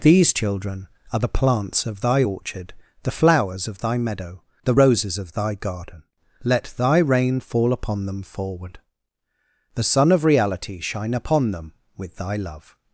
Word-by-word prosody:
These 170 +3 +7
children 100 -2 -4 0.3
are - - 0
the - - -2
plants 120 -8 +2
of 105 -3 -8
thy 125 +2 +2
orchard, 95 -5 -5 0.3
the - - -3
flowers 115 - +2
of 105 -3 -10
thy 115 +2 -2
meadow, 95 -7 -6 0.2
the 125 - +2
roses 120 -8 +5
of 95 -5 -10
thy 105 +2 -3
garden. 90 -5 -10 0.4
Let 125 0 -1
thy 130 +7 +3
rain 130 -4 +2
fall 120 +1 0
upon 105 -5 -5
them; 95 0 -7
forward 90 -1 -10 1.0
the 115 - -3
Sun 135 - +6
of 175 -4 +3
Reality 100 - +1
shine 110 +7 -5
upon 125 0 0
them 80 -4 -10 0.2
with 95 -2 -12
thy 100 +2 -6
love. 80 -6 -11
105 Hz, 160 wpm, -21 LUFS, 95-125 Hz, 1.0 s, These